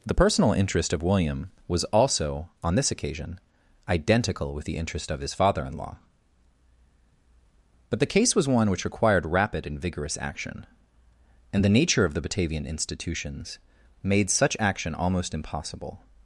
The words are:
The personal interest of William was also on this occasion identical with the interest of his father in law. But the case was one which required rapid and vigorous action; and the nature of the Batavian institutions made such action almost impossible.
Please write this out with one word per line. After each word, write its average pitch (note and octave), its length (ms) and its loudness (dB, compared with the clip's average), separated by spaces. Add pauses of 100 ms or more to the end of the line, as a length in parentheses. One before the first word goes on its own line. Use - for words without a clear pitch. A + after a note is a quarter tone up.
The G2+ 120 -2
personal F3+ 360 6
interest F#2 420 2
of D#2 100 -2
William E2 480 0 (160)
was F2+ 180 0
also E2 640 0 (140)
on E3 100 0
this E3 160 0
occasion E2 500 -8 (480)
identical F2+ 680 0
with D2+ 100 -10
the - 120 -6
interest - 340 -6
of D2 80 -6
his C#2 160 -8
father F#2 280 4
in C2 140 -10
law. - 200 -12 (1900)
But A#2 100 -2
the C#3 120 0
case A3+ 240 4
was E3+ 120 2
one A2+ 240 4
which F2+ 140 -2
required F#2+ 420 2
rapid E2 400 0
and D2 120 -8
vigorous D2+ 380 -6
action; - 480 -10 (880)
and G2 100 4
the G2+ 140 6
nature C#3 260 4
of D#2 120 0
the E2 60 -2
Batavian D#2 440 -2
institutions D2+ 920 -8 (420)
made G2+ 300 2
such - 280 2
action F#2+ 360 -2
almost F2+ 400 -2
impossible. - 680 -10 (240)